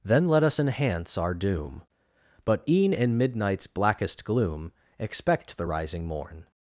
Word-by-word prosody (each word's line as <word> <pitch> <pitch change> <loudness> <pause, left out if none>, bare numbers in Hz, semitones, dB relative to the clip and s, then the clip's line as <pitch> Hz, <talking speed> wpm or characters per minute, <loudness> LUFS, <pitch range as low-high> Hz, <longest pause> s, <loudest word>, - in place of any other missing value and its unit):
Then 160 +5 +4
let 155 -1 +5
us 155 -1 +3
enhance 135 - -1
our 90 +2 -1
doom 85 -7 -4 0.6
But 110 -2 +2
e'en 195 +4 +5
in 120 -1 +2
midnight's 105 -6 0
blackest 100 0 -1
gloom 90 -9 -1 0.3
Expect - - -1
the 85 - -4
rising 85 +1 -4
morn. 80 +1 -9
100 Hz, 145 wpm, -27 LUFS, 85-125 Hz, 0.6 s, let